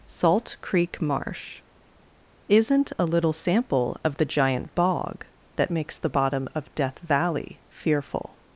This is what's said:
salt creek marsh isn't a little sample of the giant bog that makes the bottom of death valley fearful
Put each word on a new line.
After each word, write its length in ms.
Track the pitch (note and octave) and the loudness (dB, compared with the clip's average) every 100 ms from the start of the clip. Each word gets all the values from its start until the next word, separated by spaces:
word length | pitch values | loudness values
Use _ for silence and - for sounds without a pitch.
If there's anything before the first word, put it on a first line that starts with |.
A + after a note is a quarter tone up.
salt 520 | - - E3+ G3+ - - | -12 0 2 2 -2 -10
creek 400 | - F3+ F3 - | 0 0 0 -2
marsh 600 | D3 D3 - - - - _ _ _ _ _ _ _ _ - | -2 -2 -4 -10 -14 -18 _ _ _ _ _ _ _ _ 4
isn't 440 | G#3 A3+ C#4 C#4 - | 4 6 2 2 0
a 60 | |
little 280 | E3+ E3+ D#3+ | 2 2 2
sample 640 | D#3+ - G3+ B3+ C3+ B2 - | 0 0 0 2 0 0 -2
of 140 | D#3 C#3+ | -4 0
the 80 | |
giant 500 | F3 - C3+ B2+ - | 0 2 2 0 -2
bog 500 | - F3+ D#3+ - - - _ _ | 0 2 0 -4 -8 -16 _ _
that 160 | - D3 | -2 0
makes 260 | E3+ D3+ - | 0 -4 -4
the 120 | D3+ | -2
bottom 400 | C#3 C3+ C3+ C3 | 0 0 -2 -4
of 200 | D#3 - | -6 -6
death 240 | - C3+ - | -2 -2 -4
valley 640 | D#3+ C#3+ F3 D3+ - - _ | 0 0 2 -2 -6 -14 _
fearful 720 | - - D3 - - - - _ | -4 0 0 0 -6 -6 -16 _